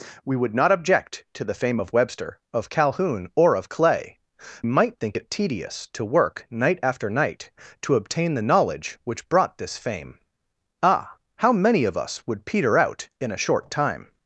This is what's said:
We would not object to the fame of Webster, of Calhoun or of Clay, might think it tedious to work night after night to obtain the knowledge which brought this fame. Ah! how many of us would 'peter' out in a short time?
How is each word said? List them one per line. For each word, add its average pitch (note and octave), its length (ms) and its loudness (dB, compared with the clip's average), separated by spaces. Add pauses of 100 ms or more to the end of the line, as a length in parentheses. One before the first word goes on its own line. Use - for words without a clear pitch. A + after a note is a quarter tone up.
(240)
We C3+ 100 -2
would A#2+ 200 0
not D3 160 4
object F3+ 640 0
to - 100 -10
the G#2 100 -4
fame B2 260 0
of F#2 140 -4
Webster, A#2 460 0 (140)
of A2+ 160 -2
Calhoun C#3+ 680 0
or E3 200 6
of F#2+ 140 -4
Clay, - 480 0 (460)
might D3+ 340 2
think G#2+ 200 -4
it - 140 -6
tedious - 640 -6
to A#2 120 -6
work A#2 440 0
night C3 320 0
after B2+ 280 -2
night B2+ 420 -4 (300)
to C#3+ 140 0
obtain D#3+ 400 -2
the A#2+ 60 -2
knowledge G#2+ 600 0
which - 260 -8
brought F3+ 280 2
this - 200 -10
fame. C#2+ 420 -10 (600)
Ah! - 360 0 (200)
how A#3+ 140 2
many G3+ 340 2
of F2+ 120 -2
us - 280 -8
would G#2+ 200 -6
'peter' C3 320 2
out - 320 0 (100)
in B2 120 -6
a F#2 60 -6
short - 320 -2
time? G#2+ 420 -4 (140)